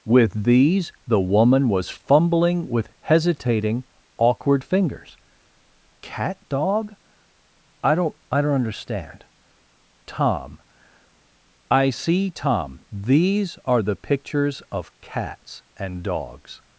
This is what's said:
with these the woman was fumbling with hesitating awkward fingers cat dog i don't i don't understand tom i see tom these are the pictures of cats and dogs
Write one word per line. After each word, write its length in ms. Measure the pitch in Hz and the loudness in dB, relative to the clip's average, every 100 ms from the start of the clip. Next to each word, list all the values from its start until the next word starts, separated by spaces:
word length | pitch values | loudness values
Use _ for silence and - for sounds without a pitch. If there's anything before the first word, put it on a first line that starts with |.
with 420 | 110 123 110 110 | 4 4 4 0
these 460 | 110 123 143 190 170 _ - | 2 4 4 2 -4 _ -2
the 120 | 107 | 0
woman 500 | 92 104 120 135 131 | 4 4 6 4 2
was 200 | 95 92 | 0 -4
fumbling 800 | - - 147 170 165 170 175 151 | -12 2 4 4 2 0 -2 -2
with 200 | 117 - _ | -4 -4 _
hesitating 840 | - 160 165 165 127 113 107 117 - _ _ - | 0 2 2 -2 0 0 0 -2 -6 _ _ 0
awkward 460 | 117 123 143 139 | 0 2 2 0
fingers 520 | - 190 175 82 - - _ _ _ _ _ _ _ _ | 2 0 0 -4 -16 -20 _ _ _ _ _ _ _ _
cat 360 | - - 120 190 _ | -16 -6 -6 -6 _
dog 460 | 135 170 208 214 208 _ _ _ _ _ _ _ _ | -4 -2 -2 -4 -14 _ _ _ _ _ _ _ _
i 100 | - | 0
don't 220 | 165 - - _ | 0 0 -4 _
i 80 | 135 | 0
don't 140 | 147 | 2
understand 720 | 139 113 - - 107 82 - - _ _ _ _ _ _ _ - | 0 0 -6 -6 -6 -6 -16 -20 _ _ _ _ _ _ _ -14
tom 540 | - 139 80 67 78 _ _ _ _ _ _ _ _ _ _ _ | -2 -2 -2 -8 -18 _ _ _ _ _ _ _ _ _ _ _
i 200 | 131 135 | 0 2
see 420 | 123 - 180 196 | -2 -2 -2 -2
tom 480 | - 147 107 71 67 _ | -4 -2 -2 -4 -12 _
these 680 | 104 104 143 180 202 190 - | -8 0 2 2 0 -4 -8
are 180 | - 123 | -2 0
the 120 | 101 | 0
pictures 680 | 98 - 143 - 143 143 139 - | -6 -2 -4 -2 -2 -2 -4 -8
of 260 | 95 85 _ | -10 -10 _
cats 600 | - 123 90 - - - _ - | -10 -8 -8 -12 -20 -20 _ -10
and 260 | 98 90 | -8 -6
dogs 600 | 92 85 64 60 - - _ | -4 -4 -6 -16 -20 -20 _